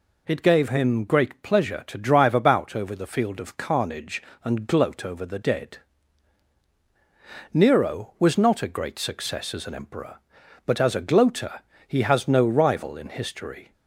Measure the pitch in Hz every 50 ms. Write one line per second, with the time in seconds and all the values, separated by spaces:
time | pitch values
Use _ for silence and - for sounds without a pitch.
0 | _ _ _ _ _ - 156 143 - 175 170 160 143 123 123 139 135 123 120 113
1 | 107 - 151 147 131 - - _ - - 208 208 156 104 90 - - - - 104
2 | 104 120 147 143 139 123 107 123 110 139 127 95 78 - - 113 101 92 104 92
3 | 95 - - 131 117 101 98 98 95 - - - - - 160 135 110 85 80 78
4 | 76 80 - - - - - _ _ 117 120 113 107 - 165 160 135 - - -
5 | - 92 90 85 92 87 95 98 - 143 107 - - _ - - _ _ _ _
6 | _ _ _ _ _ _ _ _ _ _ _ _ _ _ _ _ _ _ _ _
7 | _ _ _ _ _ - - - - - - 151 190 262 285 180 113 76 76 90
8 | 110 - _ _ 175 165 - - 208 233 220 - - 92 87 - 82 71 - -
9 | - - - - - - - - - - - - - - 73 69 71 _ - 80
10 | 65 - - _ _ _ _ - _ - - _ _ - 123 - 131 127 110 98
11 | 87 - 151 196 254 247 - - - - - - _ _ _ _ _ _ - 135
12 | 113 104 143 127 - - 135 131 123 117 113 139 160 147 101 80 73 71 73 76
13 | 78 - - - 120 - - - - 73 65 - - _ _ _ _